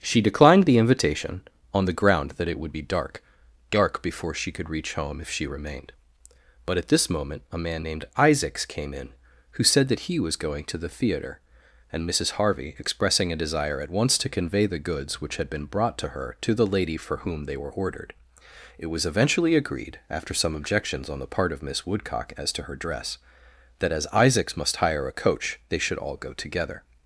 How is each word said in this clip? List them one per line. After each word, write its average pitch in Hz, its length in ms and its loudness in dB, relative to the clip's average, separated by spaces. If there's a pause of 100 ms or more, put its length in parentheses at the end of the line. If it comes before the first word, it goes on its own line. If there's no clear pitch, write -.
She - 180 4
declined 147 460 8
the 127 140 8
invitation, 95 600 2 (340)
on 98 100 4
the 90 80 0
ground 80 440 4
that 85 100 -2
it 82 120 -4
would 78 140 -8
be 78 100 -6
dark 76 400 -4 (480)
dark 101 320 4
before 82 320 -4
she - 180 -6
could 78 180 -8
reach 80 260 -4
home 73 240 -4
if 78 100 -12
she - 160 -4
remained; 71 460 -10 (720)
but 92 120 0
at 87 100 -2
this - 220 4
moment 73 320 -4 (100)
a 90 60 -6
man 82 260 -4
named 80 240 -6 (100)
Isaacs 139 520 4
came 73 260 -8
in, 67 220 -12 (380)
who - 100 -2
said 139 260 6
that 117 120 0
he 175 180 -2
was 82 180 -2
going 76 280 -6
to - 120 -8
the 82 140 -6
theatre, 82 500 -2 (500)
and 82 140 -4
Missus 85 320 -2
Harvey 101 400 0
expressing - 560 0
a 80 100 -2
desire 76 380 -2
at 73 80 -8
once 107 300 2
to - 100 -2
convey 101 380 2
the 92 100 -4
goods 73 420 -4
which - 180 -6
had 76 120 -4
been 73 160 -6
brought 104 320 -2
to - 120 -6
her 65 340 -8
to 117 100 2
the 110 140 4
lady 90 320 0
for - 180 -4
whom 78 300 -6
they 71 100 -6
were 71 160 -8
ordered, - 400 -6 (640)
it 82 100 -8
was 80 200 -2
eventually 151 480 4
agreed, - 440 -2 (120)
after - 240 -6
some 80 200 0
objections 73 540 -2
on 69 120 -6
the 65 60 -8
part 90 240 0
of 73 120 -8
Miss - 240 -6
Woodcock 85 500 -4
as 71 160 -4
to - 120 -6
her 69 100 -10
dress, - 420 -6 (640)
that 80 140 0
as 78 200 -2
Isaacs 110 420 4
must 76 220 -4
hire 76 300 0
a 65 60 -6
coach, - 460 0 (120)
they 82 80 0
should - 180 -2
all 71 200 -8
go - 180 -12
together. 78 480 -6 (240)